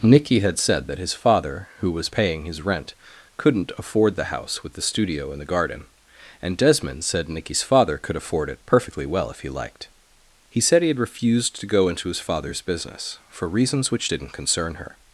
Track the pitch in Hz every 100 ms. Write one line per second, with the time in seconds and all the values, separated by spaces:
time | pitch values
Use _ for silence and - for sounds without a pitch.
0 | 110 143 147 117 98 - - 80 62 71
1 | 90 - 120 101 76 69 95 - 92 82
2 | 80 - 98 80 78 78 82 87 - -
3 | - - _ - 151 110 82 - - 110
4 | 107 85 76 64 76 - - - - -
5 | 101 73 67 71 73 87 80 76 76 _
6 | _ - - - 90 90 135 147 73 67
7 | - 90 78 80 - - - 131 85 73
8 | - 80 - 80 73 67 - 123 - -
9 | 69 92 65 - 69 65 62 _ - _
10 | _ _ _ _ _ - - 170 170 135
11 | 117 - 120 117 117 - 101 104 92 85
12 | 90 82 - 82 73 - - 85 - -
13 | - - _ - 87 101 127 139 131 120
14 | - 78 69 - 69 - 82 80 - -
15 | _